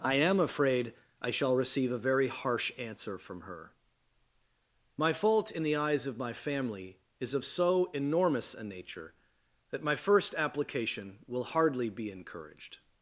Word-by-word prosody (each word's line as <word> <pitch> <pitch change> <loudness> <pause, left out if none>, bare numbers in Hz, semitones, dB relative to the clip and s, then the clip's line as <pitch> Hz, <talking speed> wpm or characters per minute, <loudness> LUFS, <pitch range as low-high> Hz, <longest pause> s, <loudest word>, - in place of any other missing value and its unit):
I 135 +1 +2
am 175 +8 +4
afraid 130 -7 +1 0.3
I 125 - -3
shall 130 0 +2
receive 130 0 +3
a 125 - -3
very 130 +1 +2
harsh 120 -2 -1
answer 110 -5 -6
from 95 -3 -13
her: - - -15 1.2
my 160 +1 +2
fault, 215 +3 +2
in 160 - -5
the 150 0 +1
eyes 150 -2 0
of 130 -4 -6
my 120 -3 -5
family, 110 -11 -6 0.2
is 125 +1 0
of 135 -2 -1
so 180 +3 +4
enormous 145 -1 +1
a 110 - -12
nature, 95 -3 -12 0.6
that - - -6
my 150 -1 0
first 205 +2 +4
application 115 -9 -3
will 125 0 -5
hardly 135 -6 +1
be 105 0 -8
encouraged. 95 -2 -15
130 Hz, 155 wpm, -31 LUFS, 115-150 Hz, 1.2 s, am